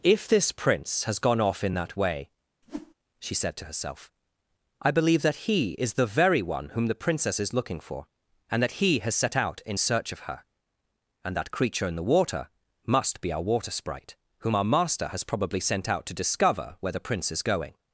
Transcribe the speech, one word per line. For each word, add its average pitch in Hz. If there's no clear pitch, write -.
"If 208
this -
Prince -
has 110
gone 120
off 101
in 92
that 87
way," 82
she -
said 85
to -
herself, -
"I 139
believe 160
that -
he 143
is 117
the 123
very 151
one 78
whom 113
the 110
Princess 147
is 104
looking 92
for, -
and 113
that -
he 180
has 113
set -
out 104
in 101
search -
of -
her; -
and 92
that 80
creature 107
in 82
the 82
water 156
must -
be 87
our 78
Water 107
Sprite, -
whom 110
our 101
master 147
has 95
probably 98
sent 98
out 92
to -
discover 95
where 92
the 90
Prince 95
is 80
going. 82